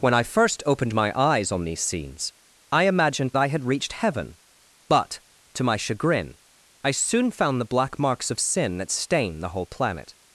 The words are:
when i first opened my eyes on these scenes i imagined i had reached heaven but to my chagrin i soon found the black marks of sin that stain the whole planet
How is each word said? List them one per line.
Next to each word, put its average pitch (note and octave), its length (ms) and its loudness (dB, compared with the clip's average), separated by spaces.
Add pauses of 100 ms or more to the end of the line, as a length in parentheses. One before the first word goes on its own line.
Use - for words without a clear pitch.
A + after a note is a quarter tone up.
when B2 140 4
i A#2+ 80 4
first - 420 0
opened C3 300 0
my G#2+ 200 2
eyes C3 360 2
on F2+ 120 -2
these E2 160 -6
scenes C#2 540 -6 (380)
i D#3+ 140 4
imagined D#3 500 2
i C#3 140 2
had C#3 160 -4
reached C3+ 260 0
heaven B2+ 460 -4 (500)
but - 320 2 (360)
to B2+ 100 -2
my A#2 100 2
chagrin G#2 640 -2 (480)
i C#3 80 2
soon A#3+ 400 0
found C3+ 280 0
the A2+ 120 -4
black B2+ 260 0
marks C3+ 320 0
of A#2 80 -4
sin A2 380 -2
that F#2 120 -6
stain G2 520 -2
the F2 80 -6
whole F2+ 180 -4
planet - 480 -6 (200)